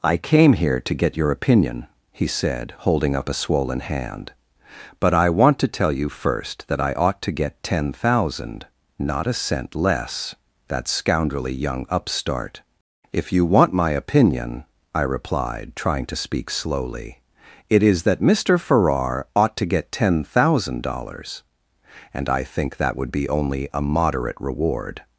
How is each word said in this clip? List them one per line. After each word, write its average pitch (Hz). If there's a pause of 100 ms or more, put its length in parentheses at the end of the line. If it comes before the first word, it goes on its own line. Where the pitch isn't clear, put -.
"I 82
came 156
here 76
to -
get 76
your 76
opinion," 69 (240)
he -
said, 64
holding 73
up 67
a 76
swollen 65
hand, 53 (720)
"but 87
I 87
want 120
to 123
tell 85
you 71
first -
that 69
I 69
ought 90
to 82
get 73
ten 76
thousand, 71 (320)
not 73
a 123
cent -
less. 80 (340)
That 64
scoundrelly 71
young 65
upstart" - (520)
"If 90
you 90
want 101
my 85
opinion," 67 (300)
I 80
replied, 64
trying 69
to -
speak -
slowly, 60 (500)
"it 104
is 98
that 95
Mister 180
Farrar 69
ought 104
to 104
get 85
ten 85
thousand 107
dollars. 60 (680)
And 67
I 65
think -
that 65
would 64
be 71
only 69
a 73
moderate 71
reward." 65 (160)